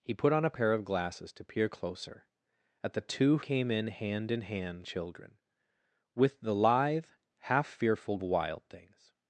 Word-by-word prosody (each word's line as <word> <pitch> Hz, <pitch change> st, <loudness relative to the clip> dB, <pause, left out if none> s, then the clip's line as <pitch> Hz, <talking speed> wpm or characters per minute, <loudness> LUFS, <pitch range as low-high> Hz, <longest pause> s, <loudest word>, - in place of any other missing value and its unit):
He 120 Hz, -, -5 dB
put 145 Hz, +8 st, +4 dB
on 155 Hz, 0 st, +3 dB
a 160 Hz, -, +4 dB
pair 115 Hz, -8 st, +2 dB
of 110 Hz, -2 st, -1 dB
glasses 90 Hz, -3 st, -3 dB
to -, -, -16 dB
peer 110 Hz, 0 st, 0 dB
closer 90 Hz, -2 st, -9 dB, 0.5 s
at -, -, -5 dB
the -, -, -2 dB
two 145 Hz, +3 st, +4 dB
came 130 Hz, -4 st, -1 dB
in 110 Hz, 0 st, 0 dB
hand 105 Hz, +1 st, -4 dB
in 115 Hz, 0 st, -1 dB
hand 90 Hz, -3 st, -7 dB
children, 85 Hz, -1 st, -9 dB, 0.8 s
with 135 Hz, +3 st, +3 dB
the 110 Hz, -4 st, -1 dB
lithe, 135 Hz, +10 st, +4 dB, 0.3 s
half 145 Hz, +1 st, +2 dB
fearful 110 Hz, -2 st, 0 dB
wild 90 Hz, -1 st, -1 dB
things. -, -, -23 dB
110 Hz, 170 wpm, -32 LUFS, 100-135 Hz, 0.8 s, put